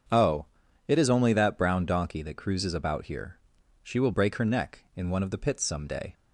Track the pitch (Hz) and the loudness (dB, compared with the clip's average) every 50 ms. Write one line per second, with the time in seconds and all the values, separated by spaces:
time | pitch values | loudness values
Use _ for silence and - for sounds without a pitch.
0 | _ - 113 117 110 87 76 73 73 _ _ _ _ _ _ _ _ - 143 160 | _ 2 4 4 4 4 2 -2 -6 _ _ _ _ _ _ _ _ 0 2 4
1 | 151 123 123 123 123 117 110 107 104 104 - - 92 90 92 90 87 82 90 90 | 4 4 4 4 4 4 4 4 4 2 2 2 0 2 2 0 0 0 0 0
2 | 87 82 - 78 76 80 - - - 101 95 90 101 92 82 82 76 78 76 69 | 0 -2 -6 -8 -8 -8 -12 -6 -4 -2 -2 -2 -2 -2 -4 -2 -2 -2 -4 -4
3 | - - 73 58 50 - - _ _ _ _ _ _ _ _ _ _ - - 120 | -6 -8 -10 -8 -10 -12 -16 _ _ _ _ _ _ _ _ _ _ -6 -2 0
4 | 135 127 90 - 101 104 - - 117 107 120 117 73 - - - _ _ _ - | 0 0 2 2 2 0 0 0 0 0 0 0 -2 -6 -10 -20 _ _ _ -6
5 | 90 87 90 95 98 95 107 98 - 147 139 - - - 82 76 76 71 71 - | -4 -2 -2 -2 -2 -2 -4 -4 -2 -4 -4 -2 -4 -6 -4 -6 -6 -6 -8 -8
6 | - - - _ _ _ | -8 -10 -14 _ _ _